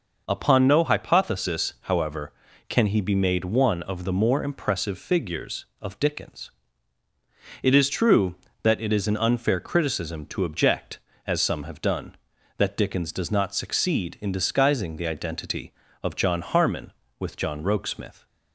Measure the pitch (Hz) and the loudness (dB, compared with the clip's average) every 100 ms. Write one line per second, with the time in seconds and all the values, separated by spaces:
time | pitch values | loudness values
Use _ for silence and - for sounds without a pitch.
0 | _ _ - 101 - 131 131 151 143 104 | _ _ -4 0 4 6 6 4 4 0
1 | - 180 - 95 - 80 - - - 87 | 4 2 2 -4 -2 -4 -6 -8 -2 0
2 | 78 76 73 _ _ - _ - 104 107 | 0 -4 -10 _ _ -20 _ 0 2 0
3 | 95 98 92 90 90 113 131 87 85 90 | 0 2 2 0 0 2 2 0 -4 -4
4 | 95 92 113 139 139 139 - 95 - 95 | -2 0 2 2 -2 -4 -2 -2 -4 -8
5 | - 180 104 80 55 - - _ 95 - | -2 -2 -2 -8 -6 -12 -14 _ -12 -2
6 | 147 147 - - - _ _ _ _ _ | -2 -2 -18 -18 -20 _ _ _ _ _
7 | _ _ _ _ - - 131 139 135 - | _ _ _ _ -20 -2 4 4 4 2
8 | 233 147 92 - _ _ 110 110 107 104 | 4 6 4 -4 _ _ 0 2 2 0
9 | 101 104 117 120 - 92 - 170 147 - | 2 0 2 2 2 0 0 0 0 -4
10 | 78 80 73 - 87 78 135 80 _ - | -6 -8 -8 -4 -4 2 2 2 _ -18
11 | _ _ - 87 - 78 73 80 101 82 | _ _ -4 -2 -2 -4 -6 -4 -2 -2
12 | 62 - _ _ _ - 120 - 98 92 | -6 -18 _ _ _ -2 0 2 0 0
13 | 82 - 85 104 98 - - - 180 143 | -4 -4 0 0 0 -6 -6 -4 0 -2
14 | 85 - 101 92 - - 139 139 87 80 | -4 -6 -4 -2 -2 2 2 0 -4 -4
15 | 85 78 82 82 - 78 62 _ _ _ | -4 -4 -6 -6 -6 -8 -8 _ _ _
16 | 92 - 95 85 82 170 156 76 57 _ | -6 0 0 0 0 2 2 0 -10 _
17 | _ _ 90 - 85 73 82 104 - - | _ _ -8 -4 -6 -2 0 0 -2 -10
18 | 60 - _ _ _ | -12 -16 _ _ _